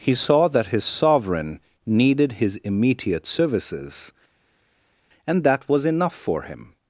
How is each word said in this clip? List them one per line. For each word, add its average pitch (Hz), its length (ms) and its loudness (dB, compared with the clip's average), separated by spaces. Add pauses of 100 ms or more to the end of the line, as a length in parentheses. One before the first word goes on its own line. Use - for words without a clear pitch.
He 131 80 2
saw 151 320 4
that 135 260 0
his 110 100 0
sovereign 92 760 0 (260)
needed 131 580 2
his 101 200 0
immediate 104 640 -2
services, 85 840 -4 (1160)
and 170 160 0
that 135 260 2
was 143 160 2
enough 165 300 0
for 80 300 -4
him. 58 320 -18 (140)